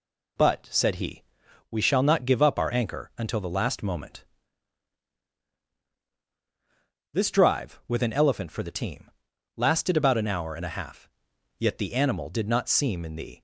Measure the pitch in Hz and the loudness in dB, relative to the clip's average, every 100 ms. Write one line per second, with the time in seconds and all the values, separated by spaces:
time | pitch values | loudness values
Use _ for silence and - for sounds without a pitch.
0 | _ _ _ - 151 73 - - 120 90 | _ _ _ 2 2 2 -2 2 2 0
1 | 82 - _ _ _ - _ 110 - 135 | -6 -8 _ _ _ -20 _ -2 2 2
2 | 143 165 127 120 147 113 80 123 113 71 | 4 2 2 4 4 2 0 0 -2 -6
3 | - - 113 110 92 92 113 - 101 85 | -12 -8 -4 -2 -2 -2 -2 -2 -4 -4
4 | - - _ _ _ _ _ _ _ _ | -8 -16 _ _ _ _ _ _ _ _
5 | _ _ _ _ _ _ _ _ _ _ | _ _ _ _ _ _ _ _ _ _
6 | _ _ _ _ _ _ _ _ _ _ | _ _ _ _ _ _ _ _ _ _
7 | _ 165 214 - 151 73 - - - 120 | _ -2 0 6 6 4 -6 -16 -4 0
8 | 117 131 151 - 87 - 85 - 92 - | 0 2 2 2 -4 -6 -6 -6 -6 -8
9 | - _ _ _ _ - 127 165 - 160 | -18 _ _ _ _ -2 0 0 0 2
10 | 139 117 107 92 80 78 85 92 76 - | 4 2 0 -2 -4 -6 -6 -6 -10 -14
11 | _ _ _ _ _ _ 113 - 95 117 | _ _ _ _ _ _ -2 -2 -4 0
12 | 143 92 76 95 104 117 - - 143 90 | 0 -2 -4 -4 0 -2 0 -2 0 -2
13 | 80 78 62 - | -6 -8 -10 -12